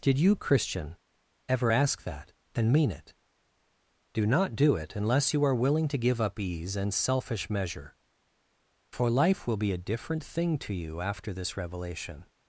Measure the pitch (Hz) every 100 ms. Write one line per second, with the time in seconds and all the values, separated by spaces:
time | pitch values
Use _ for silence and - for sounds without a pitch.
0 | 143 131 180 208 - 139 - 90 78 82
1 | _ _ _ _ - 127 120 113 143 -
2 | - 71 - _ _ - 110 147 139 76
3 | - _ _ _ _ _ _ _ _ _
4 | _ - 107 143 185 110 147 92 78 104
5 | 104 131 - 147 143 127 131 156 160 135
6 | 120 113 107 - 95 85 85 98 98 -
7 | - 131 - 110 - 101 92 - 71 _
8 | _ _ _ _ _ _ _ _ _ -
9 | 120 120 170 190 - 107 104 90 87 113
10 | - 160 - - 170 151 - 92 80 80
11 | 92 101 - 92 90 - 87 90 87 90
12 | - 76 - _